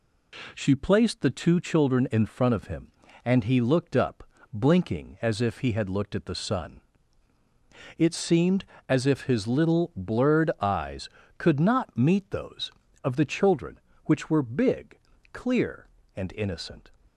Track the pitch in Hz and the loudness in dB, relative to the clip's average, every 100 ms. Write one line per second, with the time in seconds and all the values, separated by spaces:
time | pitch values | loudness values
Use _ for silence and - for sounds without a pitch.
0 | _ _ _ - - - - 135 - 202 | _ _ _ -20 -18 -4 0 0 4 4
1 | 233 - 143 - 170 175 - 165 143 127 | 4 0 -2 0 2 2 2 2 2 2
2 | 131 110 107 - 123 113 - 82 - _ | 2 0 0 0 0 0 -4 -12 -12 _
3 | - - 120 127 107 127 117 151 - 127 | -20 -10 0 0 2 0 2 0 0 0
4 | 82 - - _ _ 107 131 180 175 82 | 0 -6 -20 _ _ -2 2 2 2 -8
5 | 67 - 117 104 120 - 127 104 95 95 | -8 -6 -4 0 -2 -2 -2 -2 -2 -4
6 | 104 101 - 90 - 95 80 - _ _ | -4 -8 -8 -10 -6 -6 -6 -16 _ _
7 | _ _ _ _ _ _ _ - - - | _ _ _ _ _ _ _ -20 -20 0
8 | 165 - - 165 180 190 - - - 131 | 0 0 2 4 4 0 -2 -20 -2 0
9 | 131 135 - 120 104 127 165 165 170 - | 2 0 0 -2 0 0 2 2 -2 -6
10 | 92 110 139 156 160 - 101 92 73 71 | -4 0 2 2 0 0 -2 -2 -4 -10
11 | - - _ _ 170 143 180 254 - - | -16 -20 _ _ 0 2 2 2 -2 0
12 | 135 196 _ 78 69 - - _ _ _ | 2 2 _ -10 -10 -14 -14 _ _ _
13 | 143 131 151 - 196 170 69 - _ _ | -4 -2 -2 2 2 2 -4 -16 _ _
14 | - 151 - 156 120 135 254 - - - | -2 -2 2 -2 -2 -2 0 -2 -10 -20
15 | _ _ _ - 247 247 110 - - _ | _ _ _ -10 -2 0 -2 -6 -20 _
16 | _ - 92 - 104 82 - - - _ | _ -10 -10 -6 -6 -6 -12 -16 -20 _
17 | _ | _